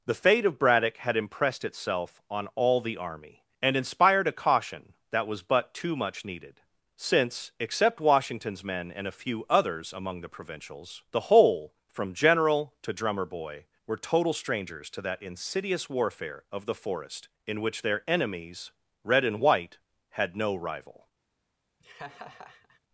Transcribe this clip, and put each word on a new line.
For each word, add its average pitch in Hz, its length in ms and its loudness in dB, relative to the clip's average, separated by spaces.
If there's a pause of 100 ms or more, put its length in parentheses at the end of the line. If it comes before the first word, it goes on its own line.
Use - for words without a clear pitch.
The 117 80 0
fate 208 300 4
of 170 120 0
Braddock 117 400 4
had 120 180 -2
impressed 113 480 -2
itself 90 640 -4
on 101 280 -6
all 123 260 2
the 113 160 -6
army, 80 460 -10 (180)
and 131 140 2
inspired 180 520 4
a 147 40 0
caution 117 640 0 (180)
that 110 160 0
was 107 160 -6
but - 320 0
too 170 200 -4
much 104 300 -6
needed; 85 360 -12 (340)
since, - 640 0
except 202 420 2
Washington's 123 640 2
men 90 280 -4
and 98 140 -8
a 95 80 -6
few 113 340 -6
others 98 460 0
among 92 280 -8
the 85 140 -14
provincials, 78 760 -14
the - 180 -2
whole, 113 460 6 (120)
from - 280 -6
general 151 680 4
to 110 120 -6
drummer 98 340 -2
boy, 78 400 -10 (180)
were 110 220 -6
total 165 260 2
strangers 87 560 -6
to - 140 -10
that 92 180 -4
insidious 175 640 -6
warfare 95 640 -4
of 101 140 -8
the 113 80 -2
forest 82 540 -8 (180)
in 107 160 -6
which 110 220 -4
their 104 240 -2
enemies, 95 640 -4 (320)
red 127 200 2
and 110 160 -2
white, 135 380 2 (320)
had 92 260 -4
no 104 200 -2
rival. 82 540 -10 (1800)